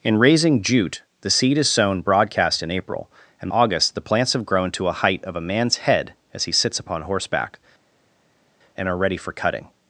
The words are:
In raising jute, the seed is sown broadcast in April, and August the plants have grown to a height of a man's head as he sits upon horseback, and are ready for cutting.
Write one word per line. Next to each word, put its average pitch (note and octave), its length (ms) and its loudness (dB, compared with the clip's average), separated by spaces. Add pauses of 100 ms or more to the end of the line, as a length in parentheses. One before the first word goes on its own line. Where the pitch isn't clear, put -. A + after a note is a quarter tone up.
In A2 140 2
raising D3 460 4
jute, G#2+ 400 0 (180)
the G2+ 80 -4
seed C3+ 300 2
is D3 100 0
sown G2 320 2
broadcast G2 640 2
in D#2+ 80 -6
April, - 400 -8 (280)
and F#2+ 120 -6
August G2 480 0
the - 60 -6
plants B2+ 320 0
have A#2 120 -4
grown F#2 280 0
to F2+ 160 -2
a E2+ 40 0
height - 300 0
of F2 140 -10
a E2 40 -6
man's G#2+ 360 -2
head - 360 0 (200)
as - 100 -8
he G#2 100 -6
sits - 280 -2
upon E2 220 -8
horseback, D#2+ 580 -4 (1160)
and F#2+ 100 -4
are F2+ 100 0
ready F#2+ 200 0
for - 160 -10
cutting. C#2+ 380 -4 (180)